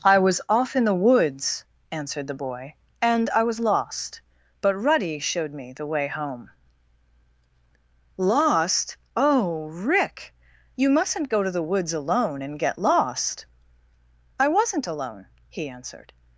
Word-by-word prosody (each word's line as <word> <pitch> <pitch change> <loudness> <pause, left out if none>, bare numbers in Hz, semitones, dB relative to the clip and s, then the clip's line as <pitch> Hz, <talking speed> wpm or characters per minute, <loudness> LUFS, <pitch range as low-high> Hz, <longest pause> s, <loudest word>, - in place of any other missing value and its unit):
"I 195 0 +8
was 190 -2 +3
off 245 +5 +2
in 260 - +4
the 205 -2 +3
woods," 180 - +3 0.3
answered 150 -2 -5
the 140 - -6
boy. 135 +1 -8 0.3
"And 230 -1 +3
I 225 - +3
was 230 0 -2
lost, 220 -3 -1 0.4
but 200 0 +3
Ruddy 195 - +1
showed 155 0 -2
me 130 -3 -12
the 150 +3 -8
way 150 -2 -1
home." 140 -4 -7 1.7
"Lost! 190 - +2 0.2
Oh, 230 - +2
Rick! 215 - -1 0.4
You 270 +2 +2
mustn't 310 +1 +1
go 215 -3 +2
to 190 - -2
the 180 -1 -2
woods 170 0 -1
alone 155 - -1
and 145 +2 -8
get - - -1
lost!" - - +1 0.9
"I 270 - +5
wasn't 380 - +1
alone," 130 - -7 0.2
he 140 - -7
answered. 125 -1 -14
180 Hz, 140 wpm, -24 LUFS, 145-235 Hz, 1.7 s, I